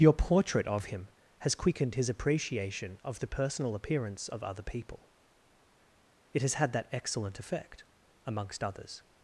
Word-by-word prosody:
Your 155 -1 +13
portrait 185 +5 +4
of 105 -2 0
him 95 -1 -8 0.3
has - - +4
quickened 145 -9 +2
his 130 -1 +2
appreciation 105 -9 0
of 130 -6 -6
the - - -3
personal 135 -4 0
appearance 105 -2 -2
of - - -7
other - - -5
people. 120 -2 -9 1.2
It 145 - +3
has 135 -1 +4
had 150 -4 +3
that 115 -2 -1
excellent 115 -6 -2
effect, - - -6 0.4
amongst 105 -3 -4
others. 100 -1 -6
120 Hz, 150 wpm, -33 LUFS, 100-140 Hz, 1.2 s, Your